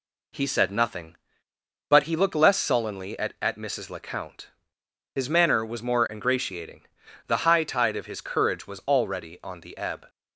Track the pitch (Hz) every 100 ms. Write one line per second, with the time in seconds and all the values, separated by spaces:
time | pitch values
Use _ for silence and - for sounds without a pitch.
0 | _ _ _ - 135 - 92 104 117 90
1 | 82 - _ _ _ _ _ _ _ 147
2 | 156 160 190 156 160 196 - 123 110 98
3 | 95 110 107 - 107 110 107 - 92 87
4 | - 110 78 - - _ _ _ _ _
5 | _ 139 127 165 170 117 113 117 120 120
6 | 117 110 120 127 - 90 80 80 _ _
7 | - - - 113 165 165 156 127 117 107
8 | 98 98 - 160 120 90 - 98 - 139
9 | 104 92 85 87 95 90 80 - 98 80
10 | - _ _